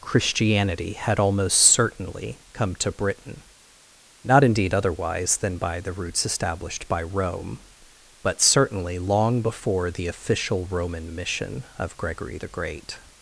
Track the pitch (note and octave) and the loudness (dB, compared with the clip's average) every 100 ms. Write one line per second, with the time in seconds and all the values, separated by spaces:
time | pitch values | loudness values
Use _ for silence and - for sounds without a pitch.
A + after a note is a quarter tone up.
0 | - B2 - - A2 G#2 G2 E2+ F2 - | 2 2 2 0 2 2 2 -2 -6 -4
1 | - G#2 G2 G2 F#2 - - - A#2 - | 0 2 2 2 2 6 6 6 2 0
2 | F2+ - G#2 - - - G#2 F2+ G2+ - | -10 -8 -10 -10 -16 -4 -2 0 -4 0
3 | G2+ - - - - - - - - - | -2 -2 -10 -16 -18 -20 -20 -20 -20 -20
4 | - - A#2 C3+ C3+ A2 F#2 G2 F#2+ F2 | -20 -12 6 8 8 4 2 2 0 0
5 | E2+ E2+ F#2 - G#2 F2 F2+ F2 F#2+ F2+ | -4 -2 -2 0 -2 -2 -4 -4 -6 -6
6 | F2 - - - F2+ E2+ C#2+ - - E2+ | -4 -2 -2 -2 -4 -4 -8 -10 -4 -4
7 | E2 F#2+ F#2 F2+ F2+ A#2 - - - - | -2 -2 -2 -4 -8 -12 -14 -20 -20 -20
8 | - - G2 - - C#3+ C3+ G2 F2 F2+ | -20 -4 -4 2 4 6 4 0 -4 -4
9 | F#2 G2+ A2+ B2 A2 - B2 F#2+ F2 F2 | 2 4 4 2 0 -2 -2 0 0 -2
10 | E2+ - - A2 - G2 F2+ F2+ F2 E2 | -6 -6 -2 -2 0 -2 0 -2 -2 -6
11 | E2 E2+ F2 - F#2+ A#2 - - F2 - | -8 -8 -6 -6 -6 -8 -10 -8 -8 -4
12 | E2 D#2+ - F2+ - - E2 D#2 - - | -6 -6 -8 -8 -8 -6 -6 -6 -12 -16
13 | - - | -16 -20